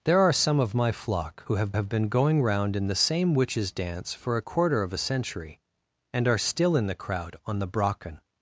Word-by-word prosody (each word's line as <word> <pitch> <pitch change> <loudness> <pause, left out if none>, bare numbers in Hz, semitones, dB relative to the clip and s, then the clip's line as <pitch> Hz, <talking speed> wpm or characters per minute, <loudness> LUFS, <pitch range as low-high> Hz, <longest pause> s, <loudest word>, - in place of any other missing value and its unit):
There 170 +4 +5
are 185 -4 +6
some 145 +2 +4
of 120 -5 0
my 120 -1 +2
flock - - -5
who - - -1
have 105 0 -1
have 105 -1 -2
been 110 +1 -1
going 140 +6 +3
round 100 -4 0
in 100 -1 -1
the 100 - -2
same 165 - +3
witches' 115 -7 0
dance 90 -2 -6
for 120 -1 -3
a 115 - -1
quarter 170 -1 +1
of 95 -2 -4
a 95 - -5
century, 100 -13 -4 0.5
and 125 0 0
are 120 -3 +3
still 170 - +2
in 115 -9 +2
the 95 - -4
crowd 85 -3 -6
on 105 -2 -4
the 100 - -3
Brocken. 100 -4 -3
110 Hz, 230 wpm, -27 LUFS, 100-135 Hz, 0.5 s, are